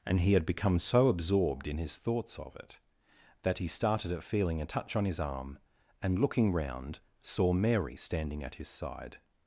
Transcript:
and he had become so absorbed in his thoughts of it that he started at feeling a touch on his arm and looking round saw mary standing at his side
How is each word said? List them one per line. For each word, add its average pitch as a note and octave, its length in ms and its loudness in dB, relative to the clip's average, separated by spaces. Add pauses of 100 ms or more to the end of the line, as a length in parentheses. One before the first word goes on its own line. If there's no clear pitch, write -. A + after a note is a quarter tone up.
and F#2+ 160 4
he F#2+ 120 6
had F2 120 4
become F2+ 340 2
so B2 300 6
absorbed E2+ 580 2
in D2 100 -4
his E2 200 -4
thoughts A#2 420 -4
of - 160 -12
it - 240 -16 (640)
that F#2 160 0
he F#2 80 -2
started G#2+ 440 0
at E2+ 120 -4
feeling F2 380 0
a D2+ 40 -4
touch - 320 -6
on G2+ 100 2
his F2 140 0
arm C#2 400 -6 (420)
and F#2 180 2
looking A#2 320 4
round C#2+ 480 -4 (220)
saw F2+ 300 2
mary F2+ 460 2
standing D2+ 480 -4
at B1+ 120 -10
his C#2+ 120 -10
side B1+ 500 -8 (300)